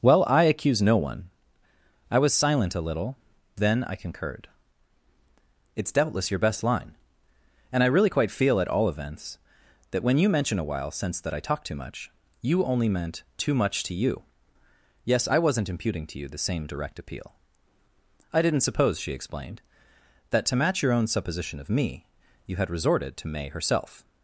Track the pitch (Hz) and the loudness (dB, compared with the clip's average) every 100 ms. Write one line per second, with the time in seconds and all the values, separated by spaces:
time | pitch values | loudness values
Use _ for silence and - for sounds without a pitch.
0 | 120 165 - 139 165 151 147 110 104 113 | 8 6 6 6 4 4 2 4 6 4
1 | 69 55 87 _ _ _ _ _ _ _ | 2 -6 -12 _ _ _ _ _ _ _
2 | _ 120 143 - 147 147 92 92 80 80 | _ 2 2 2 2 2 0 -2 -4 -4
3 | 107 135 _ _ _ - 104 113 - 92 | -6 -8 _ _ _ 0 2 2 -2 -6
4 | 87 - 73 - - _ _ _ _ _ | -8 -6 -8 -8 -16 _ _ _ _ _
5 | _ _ _ _ _ _ _ - 101 139 | _ _ _ _ _ _ _ -8 0 2
6 | 156 98 - 95 110 - 113 117 - - | 2 -2 -2 2 2 2 0 0 -4 -20
7 | _ _ _ _ _ _ _ 127 127 151 | _ _ _ _ _ _ _ 2 4 4
8 | 214 - 110 - 135 107 87 90 107 76 | 4 2 0 2 2 4 2 2 0 -2
9 | 73 76 - - _ _ _ _ _ - | -10 -10 -14 -18 _ _ _ _ _ -2
10 | 123 135 202 160 - 98 73 69 71 - | 2 4 4 2 0 -2 -2 -4 -6 -4
11 | 92 85 80 76 - 147 - 73 65 - | -6 -4 -6 -6 -4 -6 -4 -10 -10 -14
12 | - _ _ _ 120 180 143 123 113 95 | -18 _ _ _ -2 0 0 0 2 0
13 | 85 - _ - - 139 101 - - 90 | -4 -8 _ -6 -2 0 0 -2 -6 -2
14 | 120 - - _ _ _ _ _ _ _ | -2 -2 -10 _ _ _ _ _ _ _
15 | - 123 - 143 165 117 95 90 - 82 | 0 0 2 2 2 0 -2 -2 -2 -4
16 | 78 73 69 76 - 87 76 71 73 - | -8 -10 -10 -6 -4 -4 -4 -6 -8 -10
17 | - 60 - _ _ _ _ _ _ _ | -12 -12 -14 _ _ _ _ _ _ _
18 | _ _ _ 160 165 151 - - 131 78 | _ _ _ 0 2 2 0 2 2 2
19 | - 67 - 73 67 101 _ _ _ _ | -6 -8 -8 -10 -10 -12 _ _ _ _
20 | _ _ _ 113 - 127 160 190 131 120 | _ _ _ -2 0 0 0 0 2 2
21 | 107 104 90 82 - 71 73 120 110 - | 2 -2 -2 -6 -6 -8 -2 0 0 -6
22 | _ _ _ _ - 92 92 85 120 170 | _ _ _ _ -8 -4 -2 0 0 0
23 | 67 - 80 76 71 - - 113 - - | -2 -8 -6 -6 -6 -6 -2 -2 -4 -20
24 | _ _ | _ _